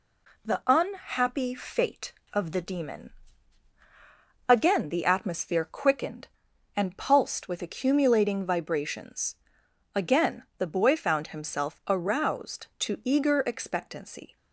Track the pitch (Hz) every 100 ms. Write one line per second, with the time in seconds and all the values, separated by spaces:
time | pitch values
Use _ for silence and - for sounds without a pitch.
0 | _ _ _ _ 220 - - 285 370 381
1 | - - 247 277 254 254 - - 113 -
2 | - _ _ 202 165 180 170 180 151 80
3 | - - - _ _ _ _ _ - -
4 | - - _ _ - 240 320 381 151 175
5 | - 185 190 170 - 170 160 - 139 139
6 | 139 - - _ _ _ _ - 190 -
7 | - 285 - - - 175 175 - 262 285
8 | 269 226 202 196 185 175 165 156 151 -
9 | - - - - _ _ _ _ _ 202
10 | 170 269 226 - - _ 175 185 226 311
11 | 185 156 156 156 147 151 143 - - 190
12 | 175 254 269 127 - - - _ - 202
13 | 247 285 285 285 - - - 175 - 139
14 | - - - _ _